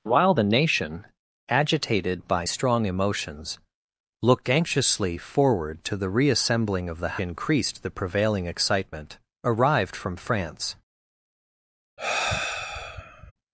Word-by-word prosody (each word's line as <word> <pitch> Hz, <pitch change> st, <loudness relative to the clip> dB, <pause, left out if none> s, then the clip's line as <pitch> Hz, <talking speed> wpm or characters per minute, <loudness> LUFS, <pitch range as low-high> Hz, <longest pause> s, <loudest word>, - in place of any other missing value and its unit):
While 175 Hz, -, +5 dB
the 110 Hz, -, +3 dB
nation, 105 Hz, -, +2 dB, 0.4 s
agitated 115 Hz, -, +1 dB
by 85 Hz, -1 st, 0 dB
strong 120 Hz, +4 st, +1 dB
emotions, 90 Hz, -5 st, -3 dB, 0.6 s
looked 125 Hz, +2 st, +3 dB
anxiously 125 Hz, -, +2 dB
forward 85 Hz, -, 0 dB
to 105 Hz, -, -3 dB
the 95 Hz, -1 st, -3 dB
reassembling 115 Hz, -6 st, +2 dB
of 85 Hz, 0 st, -9 dB
the 85 Hz, +4 st, -4 dB
Increased 90 Hz, -4 st, -1 dB
the -, -, -6 dB
prevailing 100 Hz, 0 st, -1 dB
excitement, 85 Hz, -3 st, -2 dB, 0.3 s
arrived -, -, +2 dB
from 90 Hz, -, -7 dB
France. -, -, -4 dB
100 Hz, 100 wpm, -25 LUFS, 90-125 Hz, 0.6 s, While